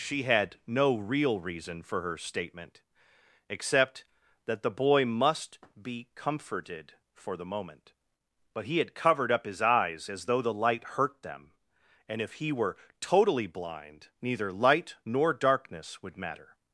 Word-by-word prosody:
She 140 -2 -2
had 130 - +3
no 130 +1 +3
real 120 +2 +1
reason 85 -1 -9
for - - -4
her - - -5
statement, 85 -2 -8 0.7
except - - +2 0.4
that - - -4
the - - 0
boy 140 0 +5
must 125 +7 +1 0.2
be 120 +3 -10
comforted 145 +1 -7 0.2
for 90 - -9
the 90 - -11
moment. 100 -1 -9 0.6
But - - -6
he 165 +3 0
had - - -1
covered 160 -7 +4
up 120 - +2
his 100 -3 -9
eyes 100 -9 +3
as 95 -3 -8
though 120 +6 +1
the 115 -2 -1
light 115 +2 0
hurt 140 0 0
them, 70 +1 -14 0.6
and 110 +1 -4
if 105 - -6
he 155 0 -4
were 125 - -1 0.2
totally - - +4
blind 75 -3 -12
neither 115 -6 -3
light 130 - +4
nor 135 +8 +2
darkness 135 - 0
would - - -13
matter. - - -10
115 Hz, 155 wpm, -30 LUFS, 90-135 Hz, 0.7 s, boy